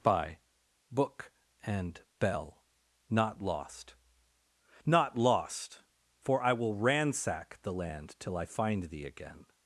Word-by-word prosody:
by - - +3 0.5
book - - -1 0.3
and 95 -5 -4 0.2
bell, 65 - -1 0.4
not 110 -1 +2
lost! 90 -9 -5 0.9
Not 165 -4 +6
lost, 120 +1 +2 0.4
for 130 - +2
I 125 0 +6
will 115 -3 0
ransack 135 +7 +2
the - - -4
land 80 -4 -7
till 90 - -5
I 85 -1 -2
find 110 -1 -1
thee 80 -4 -10
again. 70 - -13
105 Hz, 120 wpm, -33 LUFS, 85-125 Hz, 0.9 s, Not